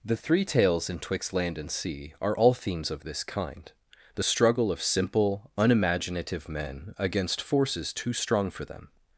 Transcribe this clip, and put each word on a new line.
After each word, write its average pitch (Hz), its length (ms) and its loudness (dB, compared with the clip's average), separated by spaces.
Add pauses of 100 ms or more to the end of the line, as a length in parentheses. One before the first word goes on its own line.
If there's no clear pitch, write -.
The 113 140 0
three 185 280 2
tales 92 440 4
in 90 80 -4
'Twixt - 340 -4
Land 87 280 -2
and 73 100 -10
Sea 71 500 -6
are 104 160 -2
all 120 200 6
themes 85 340 -4
of 76 140 -6
this 76 200 -8
kind - 480 -8 (440)
the 101 80 -2
struggle 117 500 4
of 82 100 -2
simple, 98 760 0
unimaginative 90 920 2
men 76 480 -8
against 95 440 0
forces 135 520 0
too - 200 -4
strong 101 360 0
for - 160 -8
them. - 240 -14 (300)